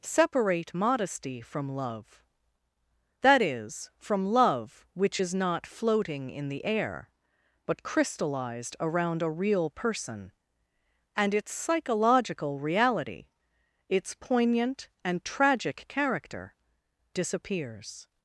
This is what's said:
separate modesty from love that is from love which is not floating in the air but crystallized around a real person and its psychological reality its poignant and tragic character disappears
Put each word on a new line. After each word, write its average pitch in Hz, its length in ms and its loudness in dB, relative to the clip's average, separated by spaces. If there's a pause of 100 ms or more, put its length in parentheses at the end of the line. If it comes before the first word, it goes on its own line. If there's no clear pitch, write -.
separate 214 680 2
modesty 180 680 -2
from 139 280 -6
love 123 540 -8 (960)
that 269 180 8
is 127 600 -4
from 196 260 -2
love 196 720 2
which 190 260 0
is 185 160 0
not 185 320 0
floating 190 640 -2
in 143 160 -6
the 139 180 -6
air 151 460 -4 (560)
but - 160 -4
crystallized 131 960 -2
around 165 440 0
a 165 80 0
real 175 400 0
person 110 640 -6 (800)
and 202 180 2
its 208 180 -2
psychological 220 1080 2
reality 165 680 0 (600)
its - 300 0
poignant 240 680 2 (120)
and 180 220 -2
tragic 269 640 2
character 196 680 -4 (580)
disappears 165 920 -6 (180)